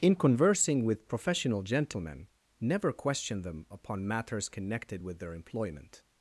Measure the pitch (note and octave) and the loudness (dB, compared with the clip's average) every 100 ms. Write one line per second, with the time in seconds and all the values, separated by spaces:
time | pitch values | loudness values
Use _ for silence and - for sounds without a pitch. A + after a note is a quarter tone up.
0 | F3 F#3 D3 A#2+ F3+ G3 - C#3 A2+ G#2+ | 6 6 6 6 6 4 2 2 2 0
1 | _ A#2 - F3 C3+ G2+ F#2+ C3 D3+ G#2 | _ -4 -2 0 0 0 0 0 0 -4
2 | D#2+ D2 F2+ _ _ _ A2+ G3 F3 - | -6 -10 -18 _ _ _ -2 0 0 -2
3 | C#3 C#3 - G#2 F2+ D#2 D#2 G2 - G2+ | -2 -2 -4 -6 -6 -8 -12 -18 -8 -4
4 | G2 A2+ A2+ A2 - - G2 A2+ - F#2+ | -2 -2 -4 -6 -6 -8 -6 -6 -6 -10
5 | F#2 E2+ E2+ E2 - A2+ G#2 D2 D#2 - | -8 -10 -10 -12 -8 -6 -4 -6 -16 -20
6 | _ _ | _ _